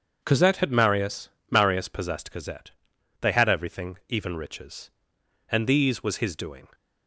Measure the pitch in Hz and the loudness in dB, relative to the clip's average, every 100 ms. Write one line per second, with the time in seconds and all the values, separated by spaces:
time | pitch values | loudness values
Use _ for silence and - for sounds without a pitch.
0 | _ _ - 131 185 190 165 120 113 101 | _ _ 0 4 4 2 0 4 4 4
1 | 101 - - _ _ 117 101 92 - - | 0 -6 -16 _ _ 4 4 2 -4 -8
2 | 87 80 - 87 82 73 - _ _ _ | -6 -6 -8 -10 -10 -12 -18 _ _ _
3 | _ _ 110 95 107 90 85 - 90 90 | _ _ 0 4 2 2 -2 -8 -10 -12
4 | _ 110 95 82 73 - 67 - - _ | _ -6 -4 -6 -8 -12 -16 -18 -20 _
5 | _ _ _ _ _ 113 113 143 139 120 | _ _ _ _ _ -2 2 2 2 0
6 | 107 - 107 82 85 69 - _ _ _ | -4 -4 -6 -6 -12 -12 -20 _ _ _